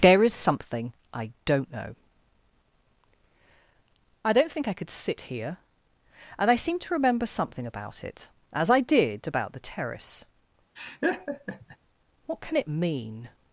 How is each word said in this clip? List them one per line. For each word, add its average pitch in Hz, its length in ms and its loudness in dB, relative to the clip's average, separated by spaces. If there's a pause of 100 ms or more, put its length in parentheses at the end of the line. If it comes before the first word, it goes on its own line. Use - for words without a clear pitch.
There 190 220 10
is 233 100 4
something 120 600 0 (200)
I 113 160 -8 (160)
don't 139 260 2
know 110 220 -10 (2250)
I 220 80 2
don't 294 180 4
think 294 160 -4
I 202 60 -2
could - 180 -8
sit - 380 -6
here; 127 280 -6 (800)
and 208 140 4
I 247 40 6
seem 330 240 -2
to - 140 -6
remember 247 320 2
something 160 400 -2
about 104 380 -12
it, - 260 -14 (240)
as 170 160 0
I 254 100 6
did 170 480 2
about 127 260 -4
the 120 60 -14
terrace. - 680 -8 (2000)
What 330 160 -8
can 311 160 -4
it - 100 -2
mean?" 131 640 -4 (220)